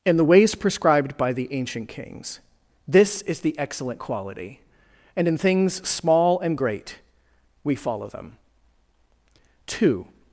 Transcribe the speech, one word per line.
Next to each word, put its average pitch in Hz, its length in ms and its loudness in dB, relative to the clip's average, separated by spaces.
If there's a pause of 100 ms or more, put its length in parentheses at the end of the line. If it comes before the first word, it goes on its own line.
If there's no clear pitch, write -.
In 170 120 4
the 160 80 4
ways 190 300 6
prescribed 147 600 0
by 127 160 0
the 127 220 -6
ancient 120 340 -6
kings, - 520 -14 (480)
this 190 360 4
is - 180 -6
the 156 180 -2
excellent 139 400 -8
quality, 98 600 -10 (560)
and 170 120 0
in 160 100 2
things 185 500 0
small 170 520 2
and 165 180 -2
great 120 420 -6 (640)
we 147 120 0
follow 107 340 -8
them. - 260 -16 (1300)
Two. 113 400 0 (260)